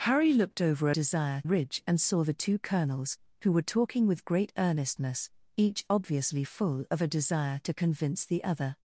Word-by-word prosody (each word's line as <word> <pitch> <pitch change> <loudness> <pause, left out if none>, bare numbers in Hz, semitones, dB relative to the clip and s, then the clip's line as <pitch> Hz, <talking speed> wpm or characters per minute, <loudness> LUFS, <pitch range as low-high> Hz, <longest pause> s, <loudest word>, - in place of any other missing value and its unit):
Harry 295 +5 +5
looked 200 -6 +2
over 150 -2 +2
a 145 - +3
desire 145 -1 0
ridge 160 -5 0
and 175 -1 +3
saw 170 -1 +3
the 155 - 0
two 200 +6 0
colonels, 140 -7 -2 0.3
who 190 -4 +4
were 170 - +4
talking 230 - +1
with 185 -5 0
great 190 +4 0
earnestness, 140 -7 -1 0.3
each 210 -1 +1
obviously 150 -8 0
full 140 -4 -2
of 170 - 0
a 165 - +2
desire 150 -2 0
to 165 - -2
convince 160 -1 -1
the 175 0 -2
other. 145 -7 -2
165 Hz, 180 wpm, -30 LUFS, 145-190 Hz, 0.3 s, Harry